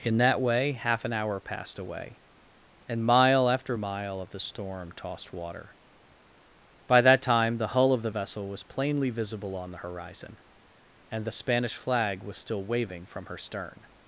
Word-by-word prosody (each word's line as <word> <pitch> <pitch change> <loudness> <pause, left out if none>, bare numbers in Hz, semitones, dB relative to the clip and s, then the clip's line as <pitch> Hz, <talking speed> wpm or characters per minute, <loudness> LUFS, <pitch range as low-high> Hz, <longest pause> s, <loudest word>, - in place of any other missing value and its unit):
In 115 -1 +1
that 125 +2 +5
way 125 +3 +2
half 120 -3 -1
an 115 - -3
hour 105 -2 -2
passed - - -5
away, - - -10 0.7
and 115 -1 -2
mile 130 +2 +7
after 125 0 0
mile 100 -2 -5
of 90 - -12
the 100 - -12
storm 95 -3 -6
tossed - - -10
water. 85 -1 -11 1.1
By 125 -1 +8
that 130 +1 +8
time 115 -2 +3
the 110 -2 -1
hull 130 +3 +4
of 125 -3 +2
the 115 - -2
vessel 100 -1 -1
was 100 - -8
plainly 140 -1 -1
visible 105 -4 -4
on 90 0 -9
the 90 - -13
horizon; 90 0 -9 0.7
and 110 -1 -5
the 115 - -4
Spanish 120 -1 +2
flag 110 -6 -1
was 100 0 -6
still 100 -4 -4
waving 100 -6 -4
from - - -12
her - - -10
stern. - - -9
115 Hz, 175 wpm, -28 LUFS, 100-125 Hz, 1.1 s, By